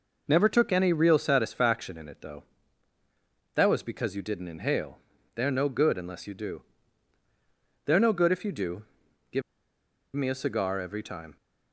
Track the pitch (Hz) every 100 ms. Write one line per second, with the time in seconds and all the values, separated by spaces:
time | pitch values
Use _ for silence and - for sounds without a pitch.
0 | _ _ - 156 208 240 233 185 185 160
1 | 165 151 - 139 113 - 120 113 - 80
2 | 76 69 78 73 _ _ _ _ _ _
3 | _ _ _ _ _ - 196 156 - -
4 | 113 98 98 95 87 80 117 131 73 67
5 | _ _ _ - 135 131 143 131 151 98
6 | 87 87 - 98 104 80 _ _ _ _
7 | _ _ _ _ _ _ _ _ - 170
8 | 226 175 170 180 208 139 90 92 107 _
9 | _ _ _ 131 - _ _ _ _ _
10 | _ 139 131 131 139 107 95 95 90 104
11 | - 87 80 - _ _ _